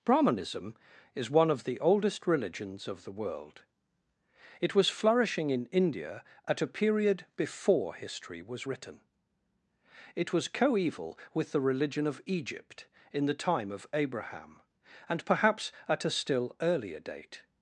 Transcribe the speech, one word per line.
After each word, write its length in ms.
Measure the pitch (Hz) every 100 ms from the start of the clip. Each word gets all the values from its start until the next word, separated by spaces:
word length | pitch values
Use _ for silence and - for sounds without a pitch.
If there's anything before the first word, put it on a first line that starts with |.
Brahmanism 720 | - 277 247 107 85 104 95 - _ - _
is 160 | - 117
one 220 | 151 160
of 120 | 135
the 160 | 131 127
oldest 460 | 151 208 202 -
religions 640 | - 160 101 85 101 95 -
of 160 | 92
the 80 | -
world. 500 | 101 101 73 76 - _ _ _ _ _ _ _ _ - -
It 140 | 175
was 160 | 196 185
flourishing 640 | - 214 240 220 - 151
in 160 | 131 123
India 560 | 185 180 104 76 104 - - -
at 140 | 147
a 120 | 143
period 520 | - 214 214 208 190 - -
before 580 | 160 - - 165 90
history 480 | - 101 - - 85
was 240 | 95 120
written. 360 | 135 127 104 73 _ _ _ _ _ _ _ _ _ - -
It 180 | - 175
was 140 | 170 139
coeval 720 | - 262 220 165 - 82 - -
with 160 | 156 151
the 100 | 156
religion 460 | 135 131 147 151 151
of 160 | 131 -
Egypt 600 | 185 - - _ - - _ _
in 140 | 143 143
the 80 |
time 380 | 147 - 165 101
of 160 | 98 -
Abraham, 680 | 156 143 117 - 85 76 78 _ _ _ - -
and 180 | 170 -
perhaps 460 | 180 220 214 - - -
at 160 | 156
a 80 | 160
still 420 | - - 131 123 -
earlier 400 | 165 165 104 78
date. 420 | - 71 - - _ _